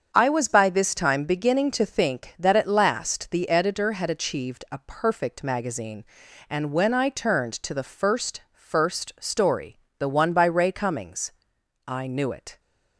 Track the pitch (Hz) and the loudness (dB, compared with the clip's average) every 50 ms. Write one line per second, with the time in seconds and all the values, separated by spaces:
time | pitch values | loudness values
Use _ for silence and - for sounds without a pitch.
0 | _ _ - 202 233 277 302 320 262 - - 208 196 190 175 196 196 - - - | _ _ 2 4 4 4 2 0 0 4 6 6 6 6 4 2 0 0 -2 0
1 | 180 143 135 139 147 151 180 180 196 247 254 269 277 285 - - 214 - - - | 0 0 2 0 0 -2 -2 0 2 0 2 2 0 0 0 0 -2 0 2 0
2 | 180 139 127 123 - - - - 170 185 196 214 - 190 202 208 208 165 120 - | 0 0 -2 -6 -12 -20 -14 0 2 4 4 4 2 4 2 4 4 4 2 0
3 | - - - - - - - 170 180 - 165 170 175 202 196 - 202 214 214 185 | -4 -6 -6 -6 -6 -4 -2 -2 0 2 2 2 2 0 -2 -2 -4 -4 -2 -4
4 | 185 165 160 - - - - 143 127 127 123 - - _ 139 135 _ - - - | -4 -4 -4 -4 -4 -6 -4 -4 -6 -6 -8 -10 -12 _ -12 -14 _ -16 -10 -2
5 | - 226 220 - 147 120 _ - - 139 127 123 117 123 117 120 113 110 110 101 | 0 0 0 0 -6 -6 _ -6 -4 -4 -4 -2 -4 -6 -6 -6 -8 -8 -10 -12
6 | 98 _ - - - - - - - _ 147 147 151 147 143 165 190 220 247 254 | -14 _ -20 -20 -20 -20 -20 -20 -12 _ -4 -4 -4 -2 0 2 2 2 2 2
7 | 262 277 - - - 233 190 143 123 117 - - - - 147 139 131 - - - | 0 -2 -4 -2 0 0 0 0 0 -2 -6 -10 -10 -6 -6 -6 -6 -8 -6 -2
8 | - 202 220 247 - - - - _ _ _ _ _ - - 160 156 175 - - | 0 0 0 0 -4 -8 -10 -12 _ _ _ _ _ -2 0 0 2 2 -2 -6
9 | - - - _ - - - - 202 170 131 95 73 - - _ _ _ _ _ | -10 -10 -14 _ -8 -4 0 2 2 2 2 0 -4 -12 -18 _ _ _ _ _
10 | 143 139 135 147 156 170 170 175 175 175 165 175 175 185 185 - 208 196 160 117 | -4 0 2 2 2 4 4 4 4 4 4 2 0 0 0 -2 -4 -4 -4 -4
11 | 95 85 92 - - - _ _ _ _ _ _ _ _ _ _ _ - 127 131 | -8 -10 -10 -10 -10 -10 _ _ _ _ _ _ _ _ _ _ _ -8 -8 -6
12 | 131 131 127 139 143 123 92 - _ - - _ _ _ _ _ _ _ _ | -6 -6 -4 -2 -2 -4 -4 -8 _ -20 -20 _ _ _ _ _ _ _ _